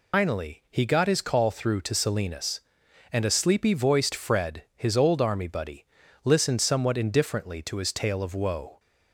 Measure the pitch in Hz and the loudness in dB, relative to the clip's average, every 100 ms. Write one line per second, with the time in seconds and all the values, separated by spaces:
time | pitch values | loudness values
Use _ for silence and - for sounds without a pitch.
0 | _ 196 190 104 78 - _ - 120 151 | _ 0 2 -2 -6 -12 _ -2 2 2
1 | 185 190 - 127 113 - 117 101 - 110 | 4 0 0 2 2 0 -2 -2 -2 -2
2 | 110 104 98 78 - - _ _ _ _ | 0 0 -2 -4 -8 -8 _ _ _ _
3 | - 120 110 - 175 202 220 170 127 143 | -6 -2 0 2 2 2 2 2 2 2
4 | 131 - - 107 82 78 - _ 117 110 | 0 -6 0 0 0 -8 -20 _ 0 2
5 | 151 165 117 101 87 85 78 73 _ _ | 2 2 0 -2 -4 -6 -8 -12 _ _
6 | _ _ 127 156 - 120 - 135 127 123 | _ _ 2 2 4 0 0 0 0 0
7 | 110 117 147 113 92 82 - 101 92 - | 2 2 2 -4 -6 -10 -8 -6 -4 -2
8 | 110 98 95 95 98 82 - - _ _ | -2 -2 -4 -2 -2 -4 -8 -20 _ _
9 | _ | _